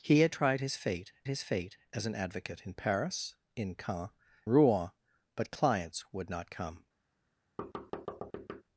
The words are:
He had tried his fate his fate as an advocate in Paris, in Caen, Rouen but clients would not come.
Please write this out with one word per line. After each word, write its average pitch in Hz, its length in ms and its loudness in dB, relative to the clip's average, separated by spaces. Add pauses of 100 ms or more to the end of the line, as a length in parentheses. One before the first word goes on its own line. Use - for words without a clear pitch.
He 151 180 8
had 165 120 6
tried 135 300 2
his 135 160 -4
fate 92 340 -4 (160)
his 135 160 -4
fate 92 340 -4 (160)
as 107 140 -4
an 107 80 -2
advocate 92 500 -6
in 92 80 -8
Paris, 110 640 -2 (180)
in 95 200 -4
Caen, 95 340 -6 (380)
Rouen 113 420 6 (440)
but - 160 -4
clients 98 640 0
would 92 180 -6
not 87 200 -6
come. 85 340 -8 (1900)